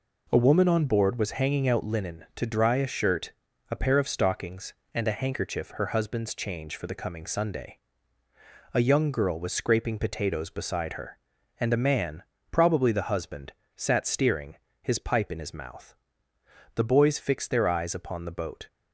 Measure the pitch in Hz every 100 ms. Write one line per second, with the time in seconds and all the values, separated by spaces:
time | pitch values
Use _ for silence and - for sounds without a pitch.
0 | _ _ _ 131 123 165 180 170 143 104
1 | 98 117 107 - 135 143 135 120 107 110
2 | 92 82 - - 117 110 113 127 135 -
3 | 101 87 - _ _ _ _ - 131 139
4 | 139 - 98 92 87 95 - _ _ 120
5 | 110 - 135 131 - - 80 - 101 113
6 | 107 117 113 - - 85 78 - 90 -
7 | - 85 82 - 107 78 - - _ _
8 | _ _ _ _ - - - - 120 143
9 | 156 127 95 82 90 - - 113 113 110
10 | 107 - 101 82 82 - - 87 82 -
11 | - - _ _ _ _ 117 117 131 131
12 | 85 80 _ _ _ - 170 156 127 104
13 | 92 101 - 73 67 _ _ - - 120
14 | - - 131 82 71 - _ _ - 120
15 | - 120 101 82 78 78 64 - - _
16 | _ _ _ _ _ - - - 113 131
17 | 147 147 - 135 - 123 95 87 87 90
18 | - 87 85 85 82 - - _ _